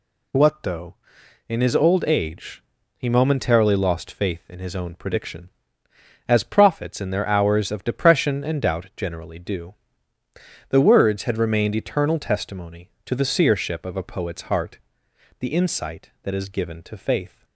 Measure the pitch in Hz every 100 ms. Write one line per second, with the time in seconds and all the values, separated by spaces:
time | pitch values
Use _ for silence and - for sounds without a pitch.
0 | _ _ _ 131 151 - 101 85 87 -
1 | _ _ - _ _ 117 123 127 160 185
2 | 156 143 80 80 - - _ _ _ _
3 | 123 123 131 139 - 117 107 98 95 85
4 | - - 98 85 - 90 92 92 87 -
5 | 98 107 - - 90 _ _ _ _ _
6 | _ _ - 120 - - 202 - 87 -
7 | 95 95 104 104 104 104 101 104 - -
8 | 170 160 147 139 139 156 101 82 - -
9 | 92 82 82 82 87 95 87 _ _ _
10 | _ _ _ - - - _ 139 156 226
11 | 113 104 - 113 113 107 104 107 - -
12 | 147 160 - 107 - 95 87 85 87 _
13 | - 127 135 - 151 104 - 85 95 95
14 | - - 87 85 - 92 82 - _ _
15 | _ _ _ _ 123 170 180 - 78 82
16 | _ _ 101 98 98 98 87 82 - 101
17 | - 117 90 _ _